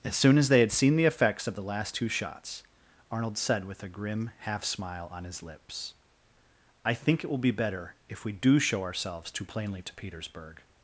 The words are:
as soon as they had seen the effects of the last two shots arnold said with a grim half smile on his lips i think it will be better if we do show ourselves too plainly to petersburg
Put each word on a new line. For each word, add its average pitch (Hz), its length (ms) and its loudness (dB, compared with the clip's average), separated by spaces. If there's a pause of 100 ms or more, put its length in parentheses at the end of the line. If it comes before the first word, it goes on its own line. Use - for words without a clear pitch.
as 107 120 -4
soon 139 220 8
as 143 120 4
they 131 120 10
had 110 100 6
seen 139 240 4
the 160 100 4
effects 120 420 2
of 98 80 -6
the 101 60 -8
last 101 320 -6
two 120 140 -2
shots - 560 -6 (480)
arnold 113 260 -4
said 104 280 0
with 98 180 -10
a 101 40 -10
grim 107 520 -6
half 107 240 -6
smile 90 480 -8
on 87 140 -10
his 90 180 -12
lips - 500 -14 (920)
i 117 120 2
think 165 280 0
it - 60 -8
will 147 80 -2
be 127 140 2
better 101 440 -4 (140)
if - 160 -14
we 107 60 -4
do 127 280 4
show 107 240 0
ourselves 90 460 -8
too - 160 -8
plainly 101 380 -6
to - 120 -14
petersburg 80 680 -14 (220)